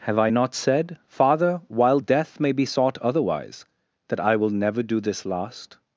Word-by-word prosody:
"Have 110 0 -2
I 110 0 +4
not 125 +3 +1
said, 160 +5 0
father, 175 +6 +2
while 120 +5 +3
death 140 +3 0
may 145 -2 +1
be 135 0 0
sought 130 +1 0
otherwise, 120 +1 -3 0.4
that - - -3
I 105 +2 +3
will 110 0 +1
never 105 +3 -1
do 115 -1 -2
this 105 -2 -5
last? 90 -2 -8
125 Hz, 180 wpm, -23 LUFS, 110-140 Hz, 0.4 s, I